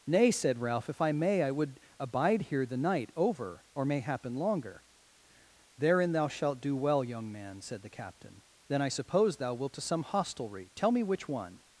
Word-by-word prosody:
"Nay," 190 +10 +7
said 130 - +1
Ralph, 120 +3 -2
"if 155 - -6
I 160 -2 +3
may, 170 +4 +3
I 135 - +1
would 140 0 -2 0.2
abide 140 - +2
here 135 -6 -1
the 130 0 -6
night 175 +6 0
over, 175 +8 -1
or 135 -1 -1
may 145 +1 +1
happen 130 -3 -5
longer." 175 +5 -2 0.9
"Therein 175 +4 +4
thou 155 -2 +2
shalt 145 -1 -2
do 140 +2 -1
well, 140 0 +3
young 115 -3 -8
man," 100 -2 -12
said - - -9
the - - -14
captain; - - -15 0.3
"then 140 0 +1
I 140 - +1
suppose 185 +6 +2
thou 125 -3 -3
wilt 135 +2 -5
to 150 - -10
some 165 +3 0
hostelry? 110 - -4
tell 210 - +2
me 240 0 +3
which 195 -6 -2
one." 100 -11 -6
140 Hz, 200 wpm, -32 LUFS, 125-170 Hz, 0.9 s, Nay